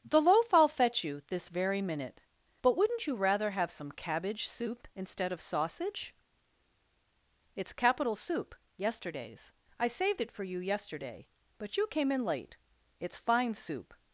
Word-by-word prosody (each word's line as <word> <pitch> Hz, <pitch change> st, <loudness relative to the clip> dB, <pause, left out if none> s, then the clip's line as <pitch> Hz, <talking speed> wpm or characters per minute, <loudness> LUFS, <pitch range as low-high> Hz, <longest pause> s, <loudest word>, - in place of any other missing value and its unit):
"The 310 Hz, +1 st, +5 dB
loaf 420 Hz, +8 st, +7 dB
I'll 325 Hz, -4 st, +10 dB
fetch 245 Hz, -7 st, +3 dB
you 145 Hz, -3 st, -5 dB
this 180 Hz, -1 st, -4 dB
very 190 Hz, +3 st, 0 dB
minute, 155 Hz, -9 st, -5 dB, 0.4 s
but -, -, +6 dB
wouldn't 455 Hz, +4 st, +2 dB
you 285 Hz, -4 st, -1 dB
rather 205 Hz, +1 st, +2 dB
have 180 Hz, -4 st, 0 dB
some 145 Hz, -1 st, -10 dB
cabbage 185 Hz, +8 st, -3 dB
soup 235 Hz, 0 st, -7 dB
instead 190 Hz, -1 st, -3 dB
of 180 Hz, -, -4 dB
sausage? 175 Hz, -, -3 dB, 1.4 s
It's -, -, -4 dB
capital 245 Hz, -1 st, +3 dB
soup, 340 Hz, -, -4 dB, 0.2 s
yesterday's. 220 Hz, +3 st, -5 dB, 0.3 s
I 240 Hz, -, +2 dB
saved 375 Hz, +10 st, 0 dB
it 235 Hz, -, -3 dB
for 200 Hz, -, -7 dB
you 180 Hz, -1 st, -5 dB
yesterday, 200 Hz, +3 st, -5 dB, 0.3 s
but 210 Hz, -2 st, -6 dB
you 410 Hz, +1 st, +3 dB
came 300 Hz, -9 st, 0 dB
in 260 Hz, -2 st, +1 dB
late. -, -, -3 dB, 0.4 s
It's -, -, -7 dB
fine 235 Hz, 0 st, +2 dB
soup." -, -, -8 dB
225 Hz, 155 wpm, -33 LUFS, 185-300 Hz, 1.4 s, I'll